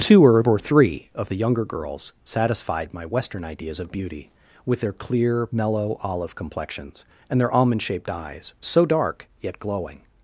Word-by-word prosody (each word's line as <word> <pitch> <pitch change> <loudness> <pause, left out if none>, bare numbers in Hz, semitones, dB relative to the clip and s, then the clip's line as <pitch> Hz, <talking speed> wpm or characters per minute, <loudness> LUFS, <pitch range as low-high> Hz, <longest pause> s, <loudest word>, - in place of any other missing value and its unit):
Two 200 -8 +10
or 115 -3 +6
three 145 +2 +3
of - - -6
the 95 - -3
younger 115 +3 +1
girls 110 - -7
satisfied 105 -8 0
my 85 -2 -11
Western 105 -2 -2
ideas 80 0 -8
of 90 -1 -9
beauty, 90 -7 -9 0.3
with 125 -1 -1
their 110 -4 -2
clear, 120 +1 0
mellow, 110 -1 -1
olive 90 -4 -5
complexions, 70 0 -9 0.3
and 125 - +2
their 120 - +2
almond 125 -4 +3
shaped - - -4
eyes, - - -8
so 170 +1 +5
dark 160 -1 -1
yet - - -8
glowing. 100 -4 -6
110 Hz, 165 wpm, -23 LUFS, 90-120 Hz, 0.3 s, Two